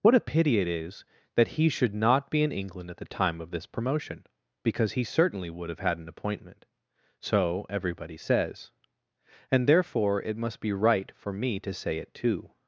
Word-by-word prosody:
What 225 +5 +8
a - - +9
pity 155 - +3
it 95 - +1
is 85 +2 -5 0.3
that 120 -1 +6
he 160 +1 +3
should 125 -7 +1
not 120 +6 +3
be 150 0 +3
in 150 - +2
England 90 -2 -7
at 90 - -11
the - - -9
time 85 -3 -1
of 85 +1 -10
this 85 -2 -6
promotion, 130 +6 -3 0.4
because 110 -2 +1
he 125 - 0
certainly 120 - +1
would 85 0 -8
have 85 - -7
had 85 - +1
an 80 -1 -13
appointment, 105 +6 -7 0.5
so 95 -1 +1
everybody 85 -5 -4
says, - - -1 0.8
and 130 -2 +4
therefore 145 - +4
it 110 0 -4
must 115 -1 -5
be 105 -2 -1
right 100 -1 +3
for 100 - -7
me 105 0 -2
to 95 - -6
say 80 -3 -3
it - - -11
too. - - -1
100 Hz, 195 wpm, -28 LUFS, 90-125 Hz, 0.8 s, a